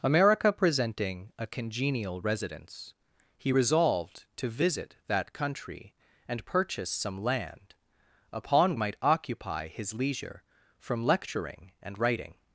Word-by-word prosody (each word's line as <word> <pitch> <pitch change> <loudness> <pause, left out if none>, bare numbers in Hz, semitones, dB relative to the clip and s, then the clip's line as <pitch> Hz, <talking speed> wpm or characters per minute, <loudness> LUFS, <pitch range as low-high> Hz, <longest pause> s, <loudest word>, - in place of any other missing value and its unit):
America 200 +9 +7
presenting 115 - 0
a 115 - -4
congenial 115 -4 -3
residence, 105 +1 -5 0.4
he 135 - -1
resolved 130 - +3
to 125 - -3
visit 150 +9 -1
that - - 0
country 145 -1 -6 0.4
and 120 -2 -5
purchase 185 +1 -1
some 95 -2 -3
land, 120 -4 -3 0.6
upon 145 +3 +4
might 105 -3 -2
occupy 120 - 0
his 100 +5 -6
leisure 130 +4 -4 0.4
from 115 -1 -3
lecturing 95 -6 -1
and 100 0 -10
writing. 120 +1 0
120 Hz, 115 wpm, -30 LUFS, 105-145 Hz, 0.6 s, America